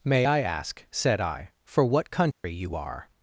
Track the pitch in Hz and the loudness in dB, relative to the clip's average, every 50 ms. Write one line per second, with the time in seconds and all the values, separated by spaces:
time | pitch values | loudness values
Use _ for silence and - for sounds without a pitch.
0 | _ 135 135 131 123 135 147 151 127 90 82 78 76 - - - - _ - - | _ 2 2 4 4 4 2 2 0 0 -2 -4 -6 -8 -12 -14 -18 _ -8 0
1 | - 135 110 98 98 85 76 71 80 - _ _ _ - - 156 139 120 120 151 | 2 2 2 2 0 -4 -4 -6 -10 -16 _ _ _ -2 2 2 4 4 4 0
2 | - - - - 175 151 - _ - 87 85 87 90 85 82 80 71 67 - - | 0 0 0 2 2 2 0 _ -8 -8 -6 -6 -6 -6 -6 -6 -6 -8 -10 -12
3 | - _ _ _ | -14 _ _ _